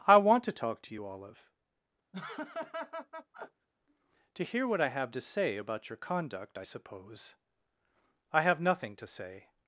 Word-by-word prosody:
'I 200 +1 +14
want 220 +4 +8
to 215 - 0
talk 115 - -4
to 110 - -11
you, 105 -1 -9
Olive.' 100 +2 -14 2.8
'To 180 - -3
hear 245 +7 -1
what 205 -8 +2
I 145 - +6
have 130 -2 -3
to 130 - -5
say 195 - 0
about 110 +1 -6
your 115 - -9
conduct, 155 - -5
I 95 - -9
suppose. 100 +2 -10 1.0
I 155 0 +6
have 175 -1 +5
nothing 175 - +1
to - - -13
say.' 95 +2 -8
130 Hz, 150 wpm, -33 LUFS, -, 2.8 s, I